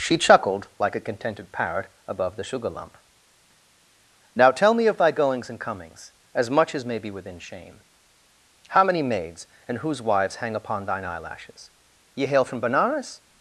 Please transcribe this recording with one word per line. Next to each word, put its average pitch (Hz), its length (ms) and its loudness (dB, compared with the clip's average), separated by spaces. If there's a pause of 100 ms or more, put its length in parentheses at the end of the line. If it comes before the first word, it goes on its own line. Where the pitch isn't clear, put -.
She - 160 2
chuckled 107 600 6
like 101 180 -2
a 113 60 -4
contented 104 500 -8
parrot 95 400 -4 (160)
above 95 300 -4
the 98 100 -8
sugar 113 240 -6
lump. 82 280 -14 (1400)
"Now 127 160 8
tell 208 200 4
me 233 140 2
of 202 120 2
thy 165 120 4
goings 135 400 -2
and 113 100 -12
comings, 90 520 -12 (240)
as 120 160 0
much 160 240 2
as 127 100 -6
may 117 140 -6
be 107 100 -10
within 92 300 -12
shame. - 420 -18 (880)
How 190 160 4
many 180 180 0
maids, 90 460 -6 (180)
and 120 120 -6
whose 143 240 -6
wives, 98 320 2
hang 113 200 -6
upon 104 300 -6
thine 95 220 -4
eyelashes? - 640 -14 (440)
Ye 131 120 -2
hail 135 180 2
from 123 160 -6
Benares? 190 640 -2 (180)